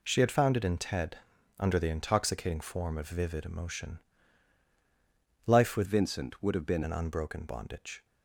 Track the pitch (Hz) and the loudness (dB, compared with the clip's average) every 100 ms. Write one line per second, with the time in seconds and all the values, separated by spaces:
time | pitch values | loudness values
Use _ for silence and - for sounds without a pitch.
0 | - - 123 - 139 123 98 87 - 95 | 0 2 4 4 4 4 0 -2 -2 -2
1 | 80 - _ _ _ - 98 87 80 80 | -4 -8 _ _ _ -2 2 4 2 -2
2 | - 107 - 92 - 80 - 90 85 78 | 0 0 0 -4 -4 -6 -6 -6 -4 -4
3 | 78 85 85 80 82 82 85 - 82 80 | -6 -4 -4 -4 -6 -8 -8 -8 -10 -12
4 | _ _ _ _ _ _ _ _ _ _ | _ _ _ _ _ _ _ _ _ _
5 | _ _ _ _ - 117 117 - 98 107 | _ _ _ _ 6 6 6 0 2 2
6 | 92 - 64 - 98 95 76 85 78 82 | 2 -2 -8 -2 0 0 0 0 0 -2
7 | 82 80 78 78 78 60 - - - - | -2 -2 -4 -8 -8 -10 -8 -12 -12 -16
8 | _ _ | _ _